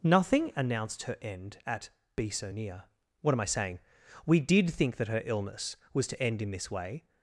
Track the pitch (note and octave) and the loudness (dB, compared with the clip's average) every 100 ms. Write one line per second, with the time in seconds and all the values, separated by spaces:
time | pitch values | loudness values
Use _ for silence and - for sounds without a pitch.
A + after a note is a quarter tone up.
0 | E3 F3+ F3+ C#4 E4 - B2+ A2+ G#2+ - | 8 6 6 2 2 -2 -2 -2 -4 -8
1 | - - A2 F#2 F#2+ - - A2+ - _ | -8 -8 -8 -10 -12 -12 -8 -8 -8 _
2 | _ - A2 - G2+ G2+ G#2+ F2+ - _ | _ -4 -4 -4 -6 -8 -8 -10 -18 _
3 | _ _ D3+ B2+ G2+ - G2 F2 _ _ | _ _ 2 2 0 -2 -2 -6 _ _
4 | - - - E3 C3 F#3+ F3 - C3+ - | -20 -10 4 4 6 4 4 0 -2 0
5 | A2 A2 - G#2+ G2+ G2+ - - _ C#3 | -2 -2 -2 -2 -4 -8 -10 -12 _ -4
6 | B2 - B2 A2 G#2 F#2+ - G2 F2+ C#3+ | -4 -2 -2 -2 -4 -6 -6 -6 -6 -10
7 | _ _ | _ _